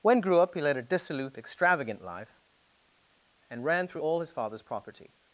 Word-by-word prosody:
When 235 +3 +7
grew 185 -5 +5
up 175 +1 +4
he 170 - -3
led 145 -2 +2
a - - -3
dissolute, 135 -1 -3
extravagant 115 - +1
life, 90 -1 -12 1.2
and 120 +1 -10
ran 175 +3 +2
through 180 - -10
all 165 +2 0
his 165 -1 -8
father's 110 -8 -6
property. 110 - -12
160 Hz, 180 wpm, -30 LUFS, 120-180 Hz, 1.2 s, When